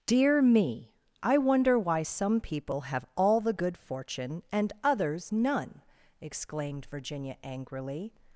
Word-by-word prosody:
"Dear 275 +5 +6
me, 190 - +4 0.3
I 265 +4 +4
wonder 265 -2 +5
why 170 -7 +1
some 200 +7 0
people 145 -6 -5
have 130 -2 -5
all 210 +4 +5
the 225 +1 0
good 180 -3 -3
fortune 130 +4 -8
and 210 0 0
others 180 - 0
none!" 240 +6 -1 0.4
exclaimed 145 -2 -7
Virginia 140 -1 -9
angrily. 135 - -9
170 Hz, 130 wpm, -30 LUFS, 140-225 Hz, 0.4 s, Dear